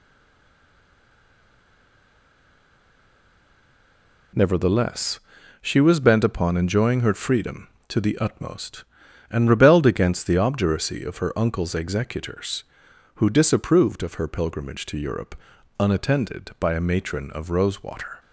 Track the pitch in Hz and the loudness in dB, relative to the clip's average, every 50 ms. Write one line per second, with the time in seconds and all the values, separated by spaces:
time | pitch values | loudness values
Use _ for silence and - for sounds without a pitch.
0 | _ _ _ _ _ _ _ _ _ _ _ _ _ _ _ _ _ _ _ _ | _ _ _ _ _ _ _ _ _ _ _ _ _ _ _ _ _ _ _ _
1 | _ _ _ _ _ _ _ _ _ _ _ _ _ _ _ _ _ _ _ _ | _ _ _ _ _ _ _ _ _ _ _ _ _ _ _ _ _ _ _ _
2 | _ _ _ _ _ _ _ _ _ _ _ _ _ _ _ _ _ _ _ _ | _ _ _ _ _ _ _ _ _ _ _ _ _ _ _ _ _ _ _ _
3 | _ _ _ _ _ _ _ _ _ _ _ _ _ _ _ _ _ _ _ _ | _ _ _ _ _ _ _ _ _ _ _ _ _ _ _ _ _ _ _ _
4 | _ _ _ _ _ _ - - 101 87 95 85 - 90 98 120 120 - - - | _ _ _ _ _ _ 0 0 2 2 2 0 2 2 2 2 0 -4 -6 -8
5 | - - - - _ _ - - - - - _ - - - 139 143 160 170 156 | -8 -8 -10 -10 _ _ -20 -20 -20 -20 -20 _ -10 0 2 4 4 4 4 4
6 | 127 127 110 110 113 107 - - 90 87 87 87 87 87 98 104 107 117 123 127 | 4 4 4 6 2 0 0 0 0 0 2 0 0 2 2 2 2 2 0 0
7 | 120 110 98 - - - 135 113 - - - 80 92 _ _ _ _ _ - 117 | 0 0 0 -2 -2 0 0 0 0 -4 -10 -12 -18 _ _ _ _ _ -4 -2
8 | 101 104 107 - 110 107 - - - - - - - - - - - _ _ _ | 0 0 -2 -2 -4 -6 -6 -8 -12 -12 -12 -12 -14 -16 -16 -20 -20 _ _ _
9 | - - - - _ _ - 117 117 117 117 110 131 143 170 175 147 123 101 - | -20 -20 -20 -20 _ _ -2 0 4 4 6 8 10 8 8 8 6 4 4 4
10 | 95 87 87 - - - 85 90 101 127 147 131 101 80 80 78 - - - 55 | 0 0 0 -2 -2 0 2 2 2 0 0 0 0 0 0 -2 -4 -8 -8 -8
11 | - - - - 92 85 - - 113 117 - - 85 82 - 82 85 90 98 107 | -10 -10 -8 -6 -6 -4 -2 -2 -2 -2 -2 -4 -6 -4 -4 -6 -6 -4 -4 -4
12 | 123 - - 78 - - - - - - - - - _ _ _ _ _ _ _ | -4 -4 -8 -10 -10 -10 -16 -14 -12 -10 -10 -12 -12 _ _ _ _ _ _ _
13 | _ _ _ - 113 104 107 147 156 - - 110 - - 160 180 147 98 - - | _ _ _ 0 0 2 4 2 2 4 0 0 0 2 2 4 4 2 -2 -6
14 | - 82 - - 82 78 - - 82 82 - 80 71 67 69 - - - - 76 | -8 -8 -6 -6 -6 -6 -4 -4 -4 -4 -4 -8 -10 -10 -12 -12 -12 -8 -8 -6
15 | 71 67 52 50 - _ - - - - - _ _ _ _ - 101 101 98 95 | -6 -6 -6 -8 -10 _ -16 -18 -18 -20 -20 _ _ _ _ -2 0 0 0 0
16 | - - 139 143 117 - - - - - - _ - 85 82 82 85 87 90 95 | 0 0 0 0 0 -4 -8 -14 -14 -18 -8 _ -2 -2 0 0 0 0 0 -2
17 | - - - 71 69 67 - 78 80 87 87 90 95 101 98 - - - - - | -2 -4 -8 -8 -8 -8 -10 -12 -8 -4 0 0 0 0 -2 -6 -12 -14 -14 -14
18 | - - - - _ _ | -14 -16 -16 -20 _ _